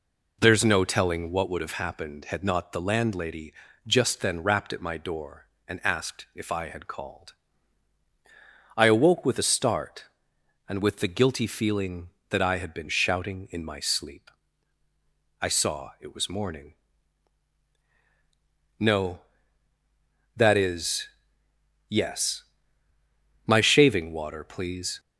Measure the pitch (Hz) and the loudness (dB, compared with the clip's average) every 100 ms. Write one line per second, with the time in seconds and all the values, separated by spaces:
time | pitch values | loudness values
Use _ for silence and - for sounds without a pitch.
0 | _ _ _ _ 117 107 113 101 92 - | _ _ _ _ 6 6 4 4 2 0
1 | 92 85 82 92 95 87 80 - 90 85 | 0 -2 -2 -2 -2 -4 -6 -6 -8 -6
2 | 78 73 - 85 98 87 - 90 90 110 | -12 -12 -10 -4 0 -2 -2 -8 -2 -2
3 | 117 92 82 80 78 - - _ 113 123 | -2 -4 -8 -10 -14 -20 -20 _ 0 2
4 | 117 - 104 85 90 101 - - 87 82 | 2 -2 -4 -2 0 0 -2 -10 -8 -8
5 | 85 80 73 71 _ _ - 85 101 82 | -8 -8 -10 -18 _ _ -14 -2 -2 -2
6 | - - - - - 82 80 76 - - | -6 -14 -20 -16 -6 -6 -6 -10 -14 -12
7 | 69 - - _ _ _ _ _ _ _ | -12 -14 -20 _ _ _ _ _ _ _
8 | _ _ _ - - - _ - 113 110 | _ _ _ -20 -20 -20 _ 4 6 8
9 | 160 175 139 107 - - 123 87 67 - | 6 4 0 0 0 2 2 0 -4 -14
10 | - _ _ _ _ _ - 98 101 - | -20 _ _ _ _ _ -8 0 0 0
11 | 101 90 131 - 110 - 107 104 95 87 | -6 2 2 2 -4 -2 -2 -2 -4 -8
12 | 87 _ _ 101 92 92 87 85 80 - | -14 _ _ 0 0 0 -4 -10 -6 -2
13 | - 92 95 95 95 85 80 73 - - | 0 -2 -4 -10 -10 -10 -10 -8 -4 -4
14 | 73 71 - _ _ _ _ _ _ _ | -6 -18 -20 _ _ _ _ _ _ _
15 | _ _ _ _ 90 - 101 73 69 - | _ _ _ _ -2 0 -2 -4 -12 -18
16 | 76 - - 95 101 78 71 _ _ _ | -18 -10 -8 -6 -6 -8 -16 _ _ _
17 | _ _ _ _ _ _ _ _ _ _ | _ _ _ _ _ _ _ _ _ _
18 | _ _ _ _ _ _ _ _ 110 101 | _ _ _ _ _ _ _ _ 2 4
19 | 92 87 _ _ _ _ _ _ _ _ | 0 -6 _ _ _ _ _ _ _ _
20 | _ _ _ - 113 101 92 87 - - | _ _ _ 4 4 6 2 -2 -6 -6
21 | - _ _ _ _ _ _ _ _ 107 | -8 _ _ _ _ _ _ _ _ -2
22 | 90 - - - _ _ _ _ _ _ | -2 -4 -6 -6 _ _ _ _ _ _
23 | _ _ _ _ - 110 104 - 143 104 | _ _ _ _ 2 4 6 8 8 6
24 | 82 80 76 78 76 - 90 90 90 - | -4 -8 -8 -10 -14 -8 -8 -6 -10 -12
25 | _ | _